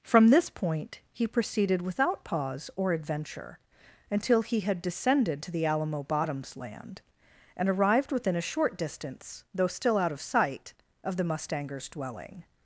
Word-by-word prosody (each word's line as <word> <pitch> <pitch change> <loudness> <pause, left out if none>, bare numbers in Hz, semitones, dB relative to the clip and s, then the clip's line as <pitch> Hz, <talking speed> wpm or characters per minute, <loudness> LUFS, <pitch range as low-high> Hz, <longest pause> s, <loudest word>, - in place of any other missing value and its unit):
From 225 -1 +8
this 300 +9 +7
point 170 +4 -4
he 235 - -1
proceeded 205 -5 +1
without 265 - 0
pause 135 -3 -4
or 190 -1 0
adventure 155 -2 -5 0.5
until 225 +3 +3
he 225 0 -1
had 195 -2 -1
descended 180 - +1
to 175 - -8
the 165 -2 -1
Alamo 155 -1 -1
bottoms 150 -2 -3
land, - - -12 0.5
and 180 +1 0
arrived 205 +9 +3
within 235 -9 0
a 170 - 0
short 315 - -1
distance, - - -8
though 185 -1 +2
still 225 +4 +1
out 175 -4 +2
of 145 -1 -8
sight 135 - 0 0.3
of 190 -1 -4
the 185 - +1
mustanger's 145 -4 -4
dwelling. 145 - -10
180 Hz, 155 wpm, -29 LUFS, 155-220 Hz, 0.5 s, From